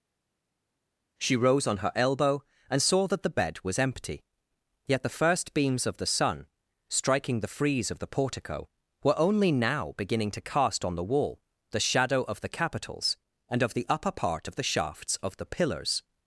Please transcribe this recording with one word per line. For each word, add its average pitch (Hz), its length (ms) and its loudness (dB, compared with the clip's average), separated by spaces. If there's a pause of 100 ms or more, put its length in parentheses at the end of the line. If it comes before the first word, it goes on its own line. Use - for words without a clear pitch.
(1200)
She - 180 2
rose 131 300 4
on 107 100 0
her 98 180 -2
elbow 139 480 2 (260)
and 139 120 2
saw 190 260 4
that 185 160 -2
the 185 60 0
bed 85 340 -2
was 95 160 -2
empty; 131 420 -4 (640)
yet 131 200 0
the - 140 -4
first 170 380 0
beams 135 320 2
of 101 120 -2
the - 120 -4
sun, 87 360 0 (440)
striking 135 480 0
the 104 160 -6
frieze 143 380 0
of 85 80 -8
the 92 80 -6
portico, 87 580 -4 (380)
were 139 140 4
only 196 340 4
now 120 440 0
beginning 104 360 0
to - 80 -8
cast - 440 0
on 90 120 -2
the 87 120 -4
wall 113 320 0 (300)
the 113 80 -2
shadow 127 460 2
of - 160 -6
the - 80 -8
capitals - 680 -4 (320)
and 120 140 2
of 120 120 2
the 120 140 -2
upper 156 220 0
part 82 380 -2
of 90 80 -8
the 135 80 -6
shafts - 540 -2
of - 200 -6
the 85 100 -10
pillars. - 560 -2 (240)